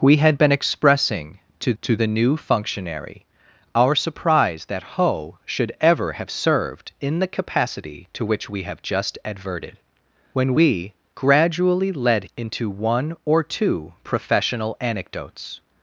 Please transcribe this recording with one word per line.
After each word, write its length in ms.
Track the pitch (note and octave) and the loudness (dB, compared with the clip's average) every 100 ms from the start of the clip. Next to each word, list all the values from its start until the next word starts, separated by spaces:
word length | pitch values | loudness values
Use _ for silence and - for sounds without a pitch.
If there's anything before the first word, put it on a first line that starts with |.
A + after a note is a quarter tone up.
We 160 | C#3 D3 | 8 6
had 220 | D#3 C#3+ | 6 4
been 120 | D3 | 2
expressing 840 | C#3 - - D3 C#3 - G2 D2+ - _ _ | 2 -2 2 4 4 0 -4 -8 -16 _ _
to 160 | - A2+ | -4 -2
to 160 | - G#2+ | -2 0
the 100 | A2 | 0
new 300 | A2 A#2+ D#3 | 2 2 0
functionary 880 | - A2 G#2 - F2+ D2+ D2+ - _ _ _ _ _ | 0 0 0 -8 -6 -8 -10 -16 _ _ _ _ _
our 180 | A#2 B2+ | 2 2
surprise 760 | D3+ - - E3+ D#3 G#2 D#2+ - | 2 -2 -4 2 2 2 -2 -8
that 280 | F#2+ - | -8 -6
ho 400 | - F3 F2 D2+ F2 | 0 0 0 -6 -14
should 280 | - - A2+ - | -10 -4 -4 2
ever 320 | D#3+ D#3+ F2 | 2 4 -2
have 180 | D#2 F#2+ | -4 -10
served 640 | - - C#3 D2 C2+ - _ | -2 0 0 -2 -8 -18 _
in 180 | C#3 E3 | -4 -2
the 80 | F#3 | -2
capacity 800 | - F3 D#3 B2 - D2+ D2 F2+ | -4 -2 0 0 -4 -12 -14 -16
to 120 | - | -6
which 240 | G#2+ G#2+ - | -2 -2 -2
we 140 | G2+ | -6
have 180 | F#2 E2+ | -6 -10
just 380 | - G2 - - | -2 -2 -2 -8
adverted, 500 | G#2+ G2 F#2+ F2 D#2 F#2 _ _ _ _ _ | -10 -8 -6 -6 -8 -16 _ _ _ _ _
when 240 | C3 C3 | -2 2
we 400 | C3 E3 F#2+ F#2 _ _ | 4 4 2 -4 _ _
gradually 760 | - C3+ C#3+ E3+ D#3+ F3+ F3+ F#3+ | -2 4 4 4 2 0 0 -2
led 340 | E3 B2 A2 G#2 | 0 0 0 -2
into 360 | - A2+ - A2 | -8 -8 -4 -6
one 440 | G2 A2 A#2+ D3+ E3 | -2 0 0 -2 -6
or 180 | - D#3+ | 0 0
two 500 | D3+ - G#3 F#2 D#2+ - | 0 -2 0 0 -4 -16
professional 720 | - A#2 - A2 - A#2+ A2 - | -4 -4 0 0 0 -4 -4 -4
anecdotes. 800 | B2 G#2 - E2+ C#2 - - - _ _ | -4 -4 -6 -10 -12 -14 -18 -18 _ _